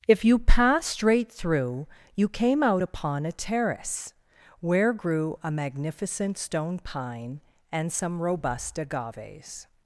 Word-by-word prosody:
If 225 0 +7
you 240 +2 +8
passed 245 +7 +4
straight 225 +1 +3
through, 150 - -2 0.3
you 205 +1 +3
came 255 +8 +2
out 195 -8 +4
upon 150 -4 -3
a 165 - -2
terrace, 230 +7 -2 0.5
where 185 +7 +4
grew 160 -7 -2
a 160 - -3
magnificent 155 +7 -3
stone 165 +2 -3
pine 125 -1 -9 0.3
and 160 +1 -2
some 175 0 -2
robust 165 -5 -2
agaves. 120 -7 -8
170 Hz, 130 wpm, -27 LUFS, 150-220 Hz, 0.5 s, you